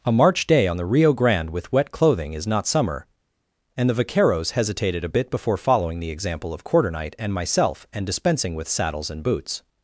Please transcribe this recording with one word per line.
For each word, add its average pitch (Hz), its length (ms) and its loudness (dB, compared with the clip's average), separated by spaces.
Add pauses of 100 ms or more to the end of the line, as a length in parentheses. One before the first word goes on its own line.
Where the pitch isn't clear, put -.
A 120 80 0
March 139 360 4
day 143 180 6
on 87 120 0
the 87 80 -4
Rio 147 280 4
Grande 107 380 2
with 85 200 -6
wet 135 200 2
clothing 85 420 0
is 80 140 -6
not 107 180 0
summer, 92 400 -2 (720)
and 123 140 2
the 120 140 0
vaqueros 110 480 2
hesitated 98 520 -2
a 85 40 -4
bit 113 240 -2
before 110 260 -2
following 87 420 0
the 82 120 -6
example 82 420 -6
of 80 100 -10
Quarternight 82 560 0
and 104 140 -6
myself 92 580 -2
and 101 140 -8
dispensing 101 500 -2
with 80 140 -8
saddles 78 400 -4
and 78 160 -10
boots. 80 400 -4 (200)